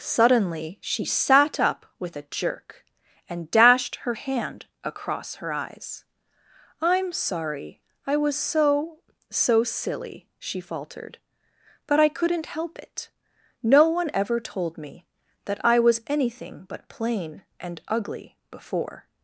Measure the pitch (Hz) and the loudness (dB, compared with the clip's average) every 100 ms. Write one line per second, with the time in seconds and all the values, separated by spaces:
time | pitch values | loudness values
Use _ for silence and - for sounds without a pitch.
0 | - - 233 247 185 160 156 196 - - | -2 2 4 4 2 -4 -8 -10 -8 -6
1 | - - - 269 285 - 175 143 - _ | 0 2 6 6 4 2 0 0 -12 _
2 | 175 - - - 175 - - - _ _ | -8 -8 -10 -4 -4 -4 -14 -20 _ _
3 | _ _ _ 175 165 220 240 254 - - | _ _ _ -8 2 6 8 6 0 -6
4 | - 226 - 262 147 139 - _ 147 - | -6 -6 -4 -4 -4 -10 -20 _ -10 -8
5 | - 156 - - 165 151 135 - - - | -6 -6 -6 -8 -6 -4 -6 -10 -14 -14
6 | _ _ _ _ _ - _ _ 339 370 | _ _ _ _ _ -20 _ _ 0 2
7 | 381 - - 175 160 147 151 - _ _ | 0 -4 -2 -2 -4 -6 -10 -16 _ _
8 | - 294 294 285 - 311 294 285 320 320 | -2 0 2 0 0 2 4 2 0 -10
9 | _ _ _ - - 226 233 - - 139 | _ _ _ 0 4 4 2 -4 -4 -6
10 | - - _ _ - 185 - 160 151 - | -8 -12 _ _ -8 -8 -6 -8 -8 -12
11 | - - _ _ _ _ _ _ - 294 | -14 -16 _ _ _ _ _ _ -2 4
12 | 302 294 339 339 320 320 330 - - - | 4 2 -2 -2 -4 -6 -6 -8 -14 -14
13 | - _ _ _ _ _ 220 277 320 339 | -14 _ _ _ _ _ 4 6 6 2
14 | 349 - 208 233 233 196 170 160 147 139 | -2 -2 -2 -2 -4 -4 -4 -6 -12 -14
15 | _ _ _ _ - 202 - 240 233 226 | _ _ _ _ -8 0 2 6 4 2
16 | - 294 240 - 170 - 185 - _ - | 0 0 0 -4 -14 -12 -12 -12 _ -6
17 | 226 226 160 180 _ _ 175 170 - 226 | -4 -2 -4 -10 _ _ -10 -10 -4 -4
18 | 196 131 - _ _ - - 175 - - | -4 -8 -12 _ _ -18 -6 -4 -4 -10
19 | _ _ | _ _